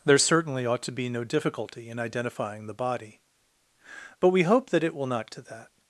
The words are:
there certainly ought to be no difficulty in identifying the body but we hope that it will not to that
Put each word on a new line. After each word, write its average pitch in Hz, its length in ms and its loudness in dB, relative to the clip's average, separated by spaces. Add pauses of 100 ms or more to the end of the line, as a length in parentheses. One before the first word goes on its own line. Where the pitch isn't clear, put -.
there 143 140 8
certainly 139 480 2
ought 120 180 0
to - 80 -8
be 123 180 -6
no 120 140 -4
difficulty 120 640 -4
in 117 120 -10
identifying 117 640 -6
the 107 80 -12
body 113 460 -6 (1000)
but 180 100 6
we 185 140 6
hope 214 280 4
that 160 120 2
it 160 120 -2
will 139 120 -4
not 120 240 -6
to 131 120 -16
that 113 260 -20 (220)